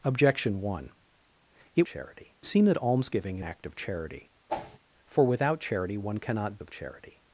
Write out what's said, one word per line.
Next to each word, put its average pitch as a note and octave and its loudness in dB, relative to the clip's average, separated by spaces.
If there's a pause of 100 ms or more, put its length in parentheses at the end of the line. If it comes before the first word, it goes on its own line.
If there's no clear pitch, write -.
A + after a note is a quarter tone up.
Objection C3 2
one: F2+ -6 (800)
It E3+ 4
charity - -10
seem G#3 6
that F#3 4
almsgiving A2 0
act E2+ -10
of D#2 -12
charity. D#2+ -10 (760)
For - 4
without C#3 2
charity G2 -2
one G#2 -4
cannot G#2 -4
of - -16
charity. - -14 (120)